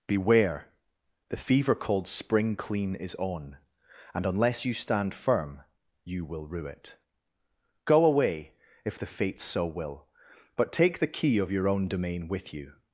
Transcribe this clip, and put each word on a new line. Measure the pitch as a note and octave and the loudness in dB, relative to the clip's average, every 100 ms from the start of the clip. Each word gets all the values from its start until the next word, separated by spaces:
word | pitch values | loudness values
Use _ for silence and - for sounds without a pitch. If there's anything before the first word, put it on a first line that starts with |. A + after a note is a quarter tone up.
| - | 0
Beware! | G2+ F#2+ A2+ G2 D2+ - _ _ _ _ _ _ | 0 6 6 4 -2 -10 _ _ _ _ _ _
the | - | -10
fever | - C3 C3+ | 2 2 4
called | A2+ - G2 F2+ | 0 0 0 2
"Spring | - - A2 A2 | 0 4 2 2
Clean" | G2+ - G#2 G2 F#2+ | -4 -4 -4 -4 -4
is | F2+ - | -6 -4
on, | F#2+ E2+ C#2+ C#2+ _ _ _ - - | -4 -4 -10 -18 _ _ _ -20 -8
and | F#2 F#2+ | -2 0
unless | F#2+ A#2+ B2+ B2+ | 2 2 2 -2
you | |
stand | A#2 - G#2 G2 | -2 0 0 0
firm, | - - A2+ D2 C#2+ - _ _ _ | -2 0 0 -2 -12 -20 _ _ _
you | - F2+ D#2 | -8 -6 -6
will | D#2+ D2+ | -8 -8
rue | E2+ C#2+ | -8 -8
it. | C#2 - - _ _ _ _ _ _ _ _ - | -10 -16 -16 _ _ _ _ _ _ _ _ 4
Go | D#3 | 4
away, | E3 C#3+ A#2+ D#2+ D#2 _ _ _ | 6 4 2 -2 -10 _ _ _
if | A2 - | -8 -6
the | F#2 | -10
Fates | - G2 - | -2 -4 0
so | - G2+ E2+ | 0 0 -2
will, | D#2 D#2 C#2+ _ _ - - _ - | -4 -8 -10 _ _ -20 -20 _ -2
but | A#2 | 0
take | - F3+ E3+ | 4 2 2
the | D#3+ | -4
key | - D#3 G#2+ | 0 2 2
of | F#2 | 2
your | F#2+ G2 | 0 2
own | G2 F#2 | 0 0
domain | F#2+ F2+ F2 E2 | -2 -4 -4 -4
with | F#2 - | -6 -6
you. | D2+ C#2+ - _ | -12 -12 -18 _